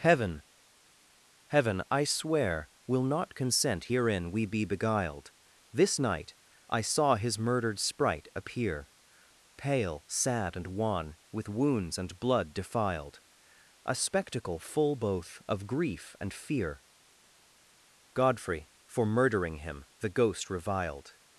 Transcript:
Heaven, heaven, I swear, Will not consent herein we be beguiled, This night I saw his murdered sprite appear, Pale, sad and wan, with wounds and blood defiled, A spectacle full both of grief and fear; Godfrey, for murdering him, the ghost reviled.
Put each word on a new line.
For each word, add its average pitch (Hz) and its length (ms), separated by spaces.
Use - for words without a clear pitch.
Heaven, 113 400
heaven, 113 400
I 139 140
swear, 120 640
Will 127 160
not 143 320
consent 120 580
herein 104 400
we 110 140
be 107 180
beguiled, 92 720
This 156 260
night 92 360
I 117 100
saw 139 360
his 107 220
murdered 117 400
sprite 101 560
appear, 90 580
Pale, 110 500
sad 113 480
and 87 120
wan, 92 500
with 107 160
wounds 110 480
and 92 200
blood 113 360
defiled, 90 680
A - 100
spectacle 120 640
full 147 380
both 101 540
of 101 180
grief 123 500
and 98 140
fear; 90 520
Godfrey, 113 560
for 117 200
murdering 107 520
him, 76 260
the 110 100
ghost 110 400
reviled. 87 680